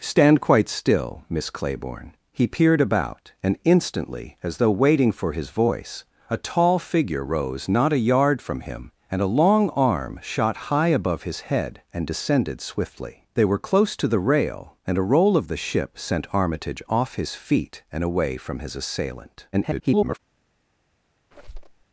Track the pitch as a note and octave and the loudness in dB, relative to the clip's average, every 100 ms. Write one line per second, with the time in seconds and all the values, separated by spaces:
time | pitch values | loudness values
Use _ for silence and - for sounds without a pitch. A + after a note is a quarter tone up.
0 | - - D3 D3+ - B2 G#2 - - F#2+ | 2 4 6 6 6 4 4 -2 2 2
1 | B1 - - D#2+ - - D2 C2 B1+ A#1 | 0 -10 -6 -4 -4 -6 -6 -4 -8 -12
2 | B1 _ _ - A#2+ - D#3+ D#3+ A#2+ G2+ | -16 _ _ -2 -2 4 4 4 2 2
3 | B1 - - _ F#2+ F#2+ - F3+ - F#2 | -2 -8 -20 _ -2 2 4 4 4 -6
4 | - B1 A#1 _ F2 D#2+ A#2 G2 C#3 D3+ | -6 -10 -12 _ -8 0 2 4 4 4
5 | B2 - F2 D#2 C#2+ - A#2 A#1+ - - | 2 2 -4 -4 -6 0 0 -2 -8 -16
6 | - _ _ A2+ - - F3 F3+ - F3 | -18 _ _ -6 -2 2 2 2 0 -2
7 | A#2 C#2+ C2+ D#2+ C2+ C2+ - G#2+ D3 D3 | 0 -4 -2 -2 -2 -6 0 2 2 2
8 | A2+ B2+ C#3+ C3+ - C2+ D2 A#1 A#1+ _ | 2 2 2 0 -4 -8 -8 -10 -12 _
9 | _ F#2 G2 B2 F3 G#3+ G3 - C3 E2 | _ -2 0 2 4 4 0 0 0 0
10 | B1 A1+ - - A2 - - D3 E3+ C#3 | -4 -10 -8 -2 -2 -2 -2 0 2 0
11 | F#2 E2 F2+ - - C3+ C2+ - _ F2 | 0 -4 -6 -10 -4 -4 -4 -10 _ -6
12 | D#2+ D#2+ - C#3+ F#2+ B1 - - F2+ - | -4 -4 0 0 0 -6 -8 -6 -6 -8
13 | A#1+ - _ - G2+ G2 - F#3+ G#3 - | -14 -14 _ 0 2 2 2 2 2 0
14 | B2+ G#2 G2 D3 E2 G1+ - _ - F#2 | 0 0 2 0 0 -6 -16 _ -4 -2
15 | F#2+ C#3+ G3+ F3+ D#2 D#2 - G#2 C2+ - | 2 4 4 2 -2 -8 -2 -2 -2 -10
16 | - E2 - G2 F2+ D#2 - C#2 - A2+ | -4 -4 -2 0 0 -2 -6 -10 -4 -2
17 | B2+ - D2 - - C3+ C2+ - _ D#2+ | -2 -6 -8 -10 -2 -2 -2 -14 _ -4
18 | E2+ F2 D2+ B1+ - C2 C#2+ C2+ - - | -2 0 -2 -4 -8 -8 -8 -10 -8 -6
19 | C#2+ B1 - - - G2 - C#3+ - B2 | -6 -8 -18 -20 -4 -4 -2 -2 0 2
20 | - - _ _ _ _ _ _ _ _ | 0 -4 _ _ _ _ _ _ _ _
21 | _ _ _ - - - - _ _ | _ _ _ -18 -14 -14 -16 _ _